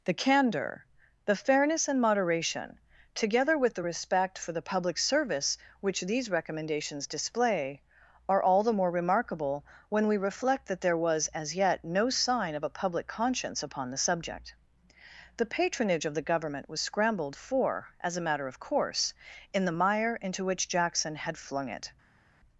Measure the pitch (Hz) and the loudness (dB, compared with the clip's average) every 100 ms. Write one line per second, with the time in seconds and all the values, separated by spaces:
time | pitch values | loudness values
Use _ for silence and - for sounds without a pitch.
0 | - 180 269 277 254 151 - - _ - | -2 0 4 6 4 0 -4 -8 _ -20
1 | - _ - 196 - 269 294 320 - 269 | -20 _ 0 2 4 4 4 2 0 2
2 | 226 202 175 165 156 127 80 - _ - | 4 4 2 0 0 -6 -10 -16 _ -20
3 | - - 214 233 269 320 247 - 170 165 | -14 -4 0 2 2 4 2 0 -4 -6
4 | - 185 190 - - 165 - 185 180 160 | 0 2 2 -2 -6 -6 -2 0 0 0
5 | - 294 269 143 - - - - 196 180 | 0 0 0 -2 -2 -4 -10 -4 -4 -2
6 | 180 240 233 170 - 160 156 151 - 147 | -2 -2 0 -2 -2 -6 -2 -4 -4 -8
7 | - 151 - 233 240 185 135 143 _ _ | -8 -6 -6 0 2 2 -2 -8 _ _
8 | - - - 196 185 185 220 208 180 175 | -20 -12 0 2 6 6 4 2 2 2
9 | 175 202 240 170 143 143 - - _ 208 | 2 2 0 -4 -2 -4 -8 -20 _ 2
10 | 214 208 196 - 254 269 - 185 180 170 | 2 2 0 0 0 0 -2 0 2 2
11 | 165 160 151 160 151 170 190 156 165 180 | 2 2 0 -6 -6 2 2 2 0 0
12 | 247 247 - 247 185 151 147 - 190 170 | 0 0 0 0 0 -2 -6 -4 -2 -2
13 | - - 240 254 120 - 147 147 127 131 | -6 -2 -2 0 -4 -6 -6 -6 -6 -2
14 | - 175 - 90 - - _ _ _ - | 0 -2 -4 -10 -14 -20 _ _ _ -20
15 | - - - - 220 - 349 - 214 165 | -20 -20 -20 -4 -2 0 0 0 0 2
16 | 156 151 143 165 156 143 - 151 - - | 0 -2 0 0 0 -6 -8 -6 -4 0
17 | 220 202 143 139 - 262 185 95 - _ | 0 0 -4 -8 -2 2 2 0 -6 _
18 | 180 175 165 147 135 - - 285 113 - | -4 -2 -2 -2 -4 -8 -2 0 0 -2
19 | - - - - - 196 185 165 185 214 | -4 -6 -20 -20 -4 0 0 2 2 2
20 | 226 226 196 185 190 185 - 180 170 - | 0 -2 -6 -4 -2 -2 0 0 2 0
21 | 156 156 - 165 - 139 135 98 - _ | -4 -4 -6 -8 -6 -4 -4 -8 -12 _
22 | _ _ _ _ - | _ _ _ _ -20